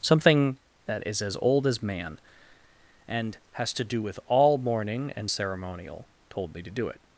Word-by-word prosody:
Something 155 -4 +6 0.3
that 105 - -4
is 105 0 -1
as 100 -2 -3
old 135 +3 +4
as 115 -4 +1
man 90 -6 -6 0.9
and 110 -2 -4 0.2
has 120 -2 0
to 125 - -1
do 115 +1 -3
with 105 -3 -6
all 145 +4 +7
mourning 120 +2 -3
and 105 -1 -2
ceremonial 95 -3 -4 0.2
told - - -7
me - - -11
to - - -14
do - - -3
it. - - -11
115 Hz, 175 wpm, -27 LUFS, 100-135 Hz, 0.9 s, all